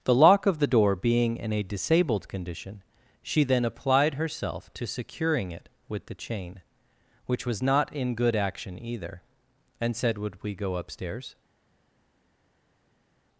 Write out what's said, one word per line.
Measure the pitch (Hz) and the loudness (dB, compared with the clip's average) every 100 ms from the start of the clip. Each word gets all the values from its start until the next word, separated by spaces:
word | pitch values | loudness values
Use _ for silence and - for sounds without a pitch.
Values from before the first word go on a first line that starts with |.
The | - | 4
lock | 123 156 196 202 | 8 8 8 4
of | 151 | 2
the | 143 | 4
door | 123 104 95 | 4 4 2
being | 120 120 117 113 | 2 2 2 0
in | 113 | -2
a | 107 | -2
disabled | 95 101 - 165 165 104 - | -2 -6 2 2 2 0 -2
condition, | 95 90 85 95 101 _ _ _ _ | -6 -6 -8 -10 -14 _ _ _ _
she | - 156 | -2 0
then | 131 127 120 | 2 4 2
applied | - 135 135 151 | -2 2 4 2
herself | 139 156 - 95 87 - | 0 -6 -4 -6 -6 -10
to | - 120 | -10 -8
securing | - 117 - 160 147 92 | -8 -10 -4 0 0 -2
it | 82 - _ _ | -8 -14 _ _
with | 104 - | -8 -6
the | |
chain, | - - 110 90 92 _ _ _ _ _ _ - | -14 -6 -6 -6 -14 _ _ _ _ _ _ -4
which | 127 123 | -2 -2
was | 104 | -2
not | 127 139 - | 2 2 0
in | - 127 113 | -4 -4 2
good | 120 | 2
action | 107 98 - - 92 | 2 -2 -4 -12 -10
either, | 117 117 87 87 _ _ _ _ _ _ | -8 -8 -8 -12 _ _ _ _ _ _
and | 117 | -4
said | 113 120 104 | 0 -2 0
would | 104 - | -6 -6
we | 107 98 | -8 -4
go | 98 90 | -2 -2
upstairs? | 87 - 87 107 - - _ _ _ _ _ _ _ _ _ _ _ _ _ _ _ _ _ _ _ | -6 -8 -8 -8 -12 -20 _ _ _ _ _ _ _ _ _ _ _ _ _ _ _ _ _ _ _